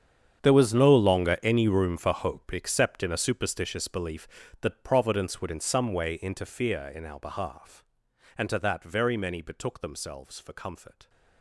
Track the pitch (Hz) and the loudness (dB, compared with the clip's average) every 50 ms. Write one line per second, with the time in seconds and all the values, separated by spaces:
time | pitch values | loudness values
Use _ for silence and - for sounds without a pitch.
0 | _ _ _ _ _ _ _ _ - 143 139 139 131 110 107 120 135 143 143 123 | _ _ _ _ _ _ _ _ 4 6 8 8 6 6 4 6 8 8 8 8
1 | 101 98 92 90 90 85 85 - - 110 117 117 113 107 95 95 95 87 87 85 | 8 6 4 4 4 2 0 2 2 2 2 4 4 4 4 4 2 2 0 0
2 | - 92 87 - - 90 - - _ - 95 87 - - - - 127 - - - | 0 -2 -2 0 -2 -4 -4 -6 _ -10 -10 -8 -6 -4 0 0 0 0 0 -6
3 | - 87 82 - - - 123 _ 107 - - - 90 - - 85 - - - 92 | -4 -4 -4 -2 -2 -4 -2 _ -4 -6 -4 -6 -6 -6 -6 -10 -10 -8 -6 -6
4 | 87 80 78 80 - - - - - - - _ - 113 - _ _ - 135 131 | -6 -6 -8 -10 -14 -20 -20 -20 -20 -20 -18 _ -6 -6 -6 _ _ 2 2 2
5 | 117 113 107 101 95 87 - - - 78 82 80 - - - 127 123 117 98 87 | 2 2 0 -2 -2 -4 -6 -10 -8 -8 -8 -8 -6 -2 -2 -2 -2 -2 -4 -4
6 | 82 82 82 - - 95 95 - 98 - - - 123 117 98 76 69 71 69 80 | -4 -4 -6 -6 -6 -8 -8 -8 -10 -14 -8 -6 -4 -4 -4 -4 -8 -12 -12 -14
7 | 82 76 73 71 - 76 - 101 98 76 67 - - - - - _ _ _ _ | -14 -14 -14 -14 -14 -12 -8 -8 -8 -8 -10 -16 -20 -20 -20 -20 _ _ _ _
8 | _ _ _ _ _ _ _ - 107 104 113 98 92 104 90 78 - 87 85 107 | _ _ _ _ _ _ _ -8 -4 -4 -4 -2 -2 -2 -4 -4 -8 -6 -4 -2
9 | 120 120 120 107 95 90 87 85 80 - 82 _ - 127 _ - - 82 - - | -2 0 -2 -2 -4 -6 -6 -8 -10 -14 -16 _ -8 -10 _ -8 -12 -12 -10 -12
10 | - 82 73 67 65 _ - - - - - - - 98 85 - - - _ _ | -12 -12 -14 -16 -18 _ -20 -20 -18 -18 -18 -12 -12 -12 -12 -14 -18 -20 _ _
11 | - _ _ _ _ _ _ _ | -20 _ _ _ _ _ _ _